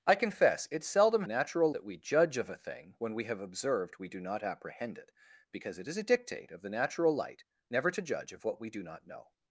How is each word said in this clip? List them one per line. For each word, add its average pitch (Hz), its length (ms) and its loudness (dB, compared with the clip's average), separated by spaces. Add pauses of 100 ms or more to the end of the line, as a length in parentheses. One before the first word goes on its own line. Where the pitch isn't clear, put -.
I 190 80 8
confess 190 560 4
it 156 120 -4
seldom 214 440 4
natural 147 440 2
that - 140 -4
we 98 140 -8
judge 147 400 4
of 107 120 -4
a 92 60 -8
thing - 420 -12
when 113 160 -4
we 110 120 -4
have 110 140 -4
observed 98 580 -2
we 95 100 -8
do 95 120 -10
not 98 220 -4
apprehend 95 560 -6
it, - 140 -18 (400)
because 95 260 -8
it 92 100 -10
is 170 100 -6
a 214 60 -6
dictate - 480 0
of 87 100 -14
the 101 80 -8
natural 151 440 2
light - 300 -6 (260)
never 131 220 2
to 208 100 -4
judge 117 300 -4
of 90 120 -16
what - 160 -2
we - 100 -8
do 101 120 -8
not 80 240 -14
know. 67 260 -16 (200)